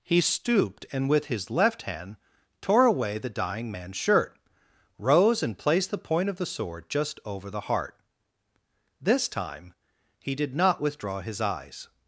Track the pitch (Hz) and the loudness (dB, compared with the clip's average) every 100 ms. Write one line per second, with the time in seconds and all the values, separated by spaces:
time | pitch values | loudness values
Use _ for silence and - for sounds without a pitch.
0 | _ 175 - - - 233 107 - - 139 | _ 2 2 -2 0 2 2 -4 -6 -2
1 | 135 147 - 113 - 127 220 - - 82 | 2 2 2 -6 -2 2 2 0 -8 -8
2 | 92 107 _ _ _ _ - 220 254 156 | -10 -14 _ _ _ _ 2 4 4 2
3 | 107 107 120 107 90 104 117 92 90 - | -2 -2 -4 -4 -4 -4 -6 -8 -8 -4
4 | - 196 101 _ _ _ _ _ _ - | 2 4 2 _ _ _ _ _ _ -4
5 | 107 151 208 233 131 101 147 175 180 190 | 4 6 6 2 -2 0 2 2 0 -6
6 | - 160 196 180 175 - 95 85 - 143 | -2 0 0 -4 -6 -4 -6 -8 -4 -2
7 | 147 - 110 98 98 101 - 110 69 _ | -2 -6 -8 -8 -6 -8 -2 -2 -2 _
8 | _ _ _ _ _ _ _ _ _ _ | _ _ _ _ _ _ _ _ _ _
9 | 143 262 - - 85 73 90 _ _ _ | 0 2 0 -4 -6 -8 -16 _ _ _
10 | _ _ - 135 147 135 190 - 147 - | _ _ -6 -2 -2 2 2 2 -2 -4
11 | 101 95 95 104 107 82 71 - - _ | -6 -6 -6 -2 -2 -2 -8 -18 -20 _